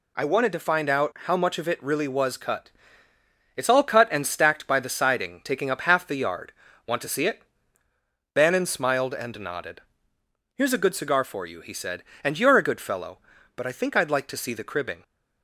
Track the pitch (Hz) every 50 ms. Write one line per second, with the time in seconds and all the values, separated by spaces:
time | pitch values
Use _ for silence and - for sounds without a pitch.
0 | _ _ _ - 135 147 170 220 247 220 170 160 - - 160 156 151 143 139 139
1 | 147 - - - - - 175 185 180 180 - - 156 170 170 - 127 139 151 151
2 | 151 139 131 139 135 127 123 - - - 110 - _ - _ _ _ - - -
3 | _ _ _ _ _ _ _ _ _ _ _ - - - 240 277 285 - - 220
4 | 226 - 160 143 143 - - - 160 151 151 - - - 135 135 123 123 - -
5 | 139 131 131 110 95 85 90 87 _ - 139 - 143 135 131 - - 170 180 180
6 | - - 147 135 123 98 90 82 - - _ _ - - _ _ _ - 117 117
7 | - 117 - - 147 202 - _ _ _ _ _ _ _ _ _ _ _ _ _
8 | _ _ _ _ _ _ _ 139 151 165 180 185 180 175 - - 131 127 131 131
9 | 131 131 131 - 123 120 110 107 98 90 87 87 82 82 87 - _ _ _ _
10 | _ _ _ _ _ _ _ _ _ _ _ - 269 269 247 202 180 185 180 -
11 | 151 139 143 135 131 - - 101 90 85 82 85 - - 98 - - 95 90 -
12 | - - - - - 143 151 156 233 277 269 214 151 147 120 - - - 101 92
13 | 85 85 92 _ _ _ - - _ _ _ - - 127 127 - 254 277 - 202
14 | 175 147 147 139 131 - - 127 - 127 117 104 104 - - 151 135 - 87 85
15 | _ _ _ _ _ _ _ _